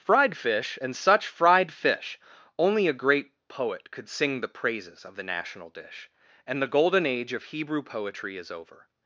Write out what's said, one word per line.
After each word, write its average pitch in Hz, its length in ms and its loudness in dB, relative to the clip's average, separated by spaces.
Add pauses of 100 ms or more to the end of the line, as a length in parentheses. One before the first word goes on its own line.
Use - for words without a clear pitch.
Fried 233 340 4
fish, 113 440 -2
and 131 160 -6
such 208 320 4
fried 175 460 4
fish! - 480 0 (360)
Only 196 300 4
a 151 60 2
great 135 400 0 (160)
poet 113 420 -6
could 117 160 -14
sing 139 320 -2
the 110 80 -6
praises 101 560 -6
of 95 140 -16
the 98 80 -10
national 87 480 -8
dish, - 400 -18 (340)
and 135 160 -4
the 135 60 0
golden 165 400 2
age 123 260 -4
of 113 120 -6
Hebrew 151 360 -6
poetry 101 560 -10
is 87 140 -12
over. 82 360 -16 (180)